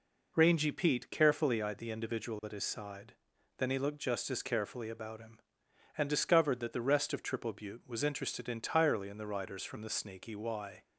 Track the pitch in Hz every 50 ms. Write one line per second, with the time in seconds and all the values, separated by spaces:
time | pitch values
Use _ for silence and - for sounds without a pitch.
0 | _ _ _ _ _ _ _ 160 160 170 170 151 147 151 - - - 170 131 123
1 | - - - - 156 151 143 - 160 135 120 110 107 104 107 - 120 117 110 110
2 | 113 110 117 110 - 120 110 104 107 107 107 101 - - - - 104 104 101 98
3 | 107 113 - _ _ _ _ _ _ _ _ - 131 127 135 135 135 147 151 147
4 | - 139 120 - - - 131 - - - 123 113 104 - - 127 117 110 113 110
5 | 110 110 113 110 113 110 110 - _ _ _ _ _ _ _ _ - _ _ -
6 | 147 139 147 143 - - 180 165 156 147 123 113 120 117 - 123 117 131 143 139
7 | - - - 123 - - - 120 - 117 101 - 107 98 107 123 _ - 120 110
8 | 139 147 143 - 131 - - - 113 - 117 113 - - - 160 165 151 123 104
9 | 98 101 101 107 107 104 101 98 95 - 98 92 - - - 107 107 113 - -
10 | - 104 95 95 - 120 107 101 110 117 113 107 104 98 98 98 _ _ _